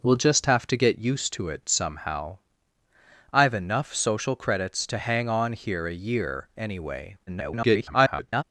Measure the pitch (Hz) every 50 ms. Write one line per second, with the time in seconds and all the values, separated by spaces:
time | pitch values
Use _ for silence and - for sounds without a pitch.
0 | - 123 127 120 - 151 - - - 139 127 117 - - 135 117 127 117 - -
1 | 107 123 139 135 - - - - 98 80 73 65 _ - - - 92 78 76 78
2 | - 78 76 76 76 78 92 - _ _ _ _ _ _ _ _ _ _ _ _
3 | _ _ - - _ _ - 135 143 135 113 101 90 90 107 127 151 - - -
4 | - 117 107 107 - 135 131 _ - - 104 95 92 92 - - - - 120 107
5 | - 120 117 117 120 117 113 110 117 117 117 - - 110 95 85 82 85 87 90
6 | 95 110 120 117 90 69 65 67 - _ _ - 110 107 98 90 80 71 69 64
7 | 69 92 101 _ _ - 90 92 - - 104 117 117 120 110 101 - - - 127
8 | 135 - - - - _ - 127 156 _